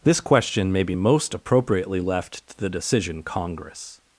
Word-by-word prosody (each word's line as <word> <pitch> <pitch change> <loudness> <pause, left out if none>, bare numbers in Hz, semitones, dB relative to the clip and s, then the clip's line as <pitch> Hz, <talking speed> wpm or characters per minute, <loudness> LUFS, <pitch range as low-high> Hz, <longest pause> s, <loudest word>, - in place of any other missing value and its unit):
This 165 +2 +5
question 115 -8 +2
may 95 0 +2
be 90 -1 -2
most 125 +13 +2
appropriately 105 -8 +1
left 90 0 -5
to - - -19
the 100 - -4
decision 90 -3 -2
Congress. 85 -2 -9
95 Hz, 160 wpm, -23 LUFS, 90-125 Hz, -, This